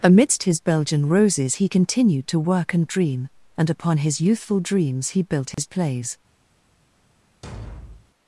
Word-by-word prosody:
Amidst 195 +10 +6
his 175 -5 +1
Belgian 155 -3 0
roses 165 -7 +3
he 195 -2 0
continued 185 - +2
to 170 - -1
work 175 +2 -1
and 170 -2 +1
dream, 135 -7 -2 0.3
and 160 0 0
upon 165 -1 -1
his 150 0 -1
youthful 205 +3 0
dreams 155 -9 -2
he 190 - 0
built 150 -6 -4
his 145 +1 -5
plays. 135 -11 -5
165 Hz, 140 wpm, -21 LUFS, 145-185 Hz, 0.3 s, Amidst